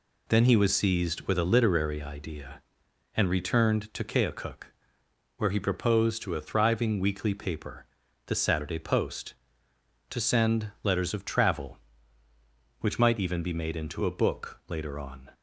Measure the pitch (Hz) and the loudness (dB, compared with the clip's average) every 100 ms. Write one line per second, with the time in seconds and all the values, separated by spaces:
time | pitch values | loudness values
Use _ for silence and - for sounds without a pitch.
0 | _ _ _ 113 123 113 101 - 98 90 | _ _ _ 4 6 6 4 2 2 2
1 | 85 - - 87 87 117 113 85 76 76 | 0 -2 -2 0 4 4 4 2 0 -4
2 | 73 73 80 76 69 - _ _ _ _ | -6 -10 -10 -10 -12 -16 _ _ _ _
3 | _ - 92 92 - 123 113 107 101 - | _ -2 0 0 0 2 2 0 -4 -8
4 | 110 135 95 - 76 - - _ _ _ | -2 0 0 -4 -10 -12 -20 _ _ _
5 | _ _ _ _ 104 101 95 92 120 113 | _ _ _ _ -2 0 -2 0 2 2
6 | 113 110 - 80 - 110 113 110 113 104 | 2 -2 -6 -6 -2 0 2 2 -2 0
7 | 98 98 107 101 - 80 73 65 - _ | 0 0 -2 -2 -4 -6 -8 -14 -20 _
8 | _ _ - 110 - 78 71 82 - 123 | _ _ -6 -2 0 0 -2 -6 0 0
9 | 73 - - - _ _ _ _ _ _ | 0 -8 -12 -18 _ _ _ _ _ _
10 | _ 120 - 117 113 113 107 _ 107 90 | _ -6 0 2 4 2 -2 _ 0 2
11 | 87 98 - - 104 73 69 - _ _ | 0 -4 -2 2 2 2 -6 -12 _ _
12 | _ _ _ _ _ _ _ _ 107 - | _ _ _ _ _ _ _ _ -4 4
13 | 120 117 90 87 85 82 80 82 78 - | 2 4 -2 -2 -2 -2 -4 -4 -6 -2
14 | 98 - 107 76 - - - 82 76 71 | -4 0 0 0 -12 -16 -8 -6 -6 -8
15 | 69 67 65 _ | -8 -12 -18 _